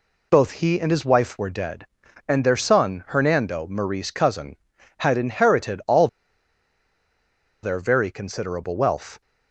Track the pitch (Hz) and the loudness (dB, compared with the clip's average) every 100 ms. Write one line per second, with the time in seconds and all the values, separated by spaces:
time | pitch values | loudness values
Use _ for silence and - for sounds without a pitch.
0 | _ _ _ 156 123 - 170 170 160 165 | _ _ _ 4 4 0 -2 0 0 -2
1 | 131 123 120 - 98 92 87 85 - _ | 2 2 2 -6 -8 -6 -8 -10 -18 _
2 | _ - - 139 131 123 - 208 107 92 | _ -16 -2 0 2 0 4 4 4 -4
3 | - 139 143 160 101 87 82 101 98 98 | -4 0 2 0 -2 -6 -6 -6 -4 -4
4 | 98 - 151 98 71 76 _ _ _ _ | -8 0 0 0 -14 -18 _ _ _ _
5 | 147 123 120 110 233 143 - 98 - 135 | 0 0 -2 2 4 4 -2 -8 0 4
6 | 160 _ _ _ _ _ _ _ _ _ | 2 _ _ _ _ _ _ _ _ _
7 | _ _ _ _ _ _ 104 92 92 127 | _ _ _ _ _ _ -6 -4 0 0
8 | 98 - 98 - 92 87 85 87 127 76 | 0 -6 -10 -8 -6 -6 -6 -2 0 -2
9 | - - _ _ _ | -8 -20 _ _ _